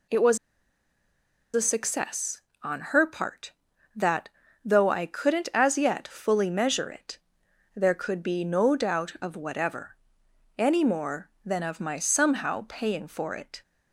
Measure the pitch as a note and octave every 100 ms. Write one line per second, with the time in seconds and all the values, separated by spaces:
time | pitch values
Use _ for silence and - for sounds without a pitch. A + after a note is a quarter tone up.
0 | _ A3+ A#3+ A3 _ _ _ _ _ _
1 | _ _ _ _ _ A#3 A3 A3+ - C4
2 | - - - - _ _ D3 D3 D3+ C#4+
3 | D#4+ - - - - _ _ _ _ A3
4 | F#3 D#3+ - _ _ _ G#3+ G#3 G3 F3+
5 | E3+ - C#4+ E4 E4+ A3+ C4+ C4+ C#4 E3+
6 | - - - G#3+ F#3+ F3+ A#3+ - - -
7 | - - _ _ _ _ _ G#3+ F#3+ F3+
8 | - F#3 E3+ F3 E3+ F3 A#3 C#4+ G#3 E3+
9 | E3+ - F#3 D#3+ D3+ - E3 C3+ - _
10 | _ _ _ _ _ - A#3+ E4+ C#4 E3+
11 | D3 D3 - _ F#3+ F#3 E3 E3 D#3+ D3
12 | E3+ - D4+ C4 - F#3 G#3+ - A3 F3
13 | D#3 - D#3+ - - - _ _ _